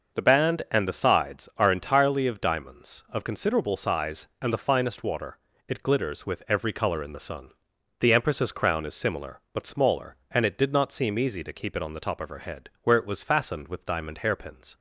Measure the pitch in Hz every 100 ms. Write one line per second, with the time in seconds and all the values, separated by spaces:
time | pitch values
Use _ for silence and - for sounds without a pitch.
0 | _ - 98 139 160 165 - 110 92 -
1 | 131 92 71 69 - - 104 92 - 135
2 | 139 139 127 104 90 82 65 64 - -
3 | _ 113 - 107 151 - 113 95 - 82
4 | 78 78 - _ 127 113 - 131 127 -
5 | 107 78 69 - _ _ _ - - 139
6 | 82 73 - 87 - 104 110 - 104 80
7 | 73 73 - 76 65 _ _ _ _ _
8 | 120 117 151 143 123 - 98 80 76 -
9 | 120 78 69 - _ 107 - - 131 80
10 | - - _ 123 113 - 139 139 139 -
11 | 117 104 131 98 76 - 101 87 80 78
12 | 101 - 76 71 87 71 - _ - 117
13 | 101 101 - 151 - 82 73 90 - 82
14 | 78 80 110 101 78 73 - -